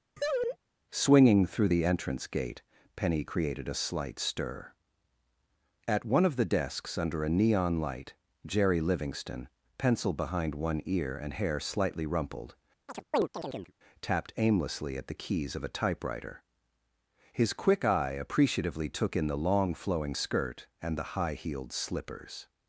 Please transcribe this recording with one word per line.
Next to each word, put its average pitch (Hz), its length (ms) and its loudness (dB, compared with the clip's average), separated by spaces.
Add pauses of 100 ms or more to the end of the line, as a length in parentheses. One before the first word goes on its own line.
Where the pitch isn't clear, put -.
(920)
Swinging 123 540 8
through 101 240 2
the 85 180 4
entrance 85 440 0
gate, 62 340 -4 (320)
Penny 82 300 0
created 69 440 -2
a 69 60 -4
slight 73 460 -4
stir. - 520 -6 (1160)
At 107 160 0
one 131 200 4
of 156 120 2
the 120 80 2
desks 80 520 -2
under 82 280 0
a 78 40 0
neon 90 520 2
light, 69 340 -6 (320)
Jerry 98 340 2
Livingston, 73 680 -2 (300)
pencil 117 340 2
behind 78 420 0
one 78 320 0
ear 78 300 -2
and 73 180 -6
hair 82 240 -2
slightly 82 480 -2
rumpled, 73 480 -4 (1500)
tapped 87 360 -2
aimlessly 80 600 2
at 65 100 -6
the - 80 -6
keys 76 400 -4
of 73 80 -4
a 69 120 -6
typewriter. 58 680 -4 (880)
His 113 220 2
quick - 320 2
eye 80 280 2
appreciatively 78 760 0
took - 260 -2
in 80 120 2
the 73 100 0
long 92 380 2
flowing 78 400 -2
skirt 67 560 -4 (120)
and 80 160 -2
the - 220 -6
high 85 160 -2
heeled 69 380 -6
slippers. - 720 -8 (220)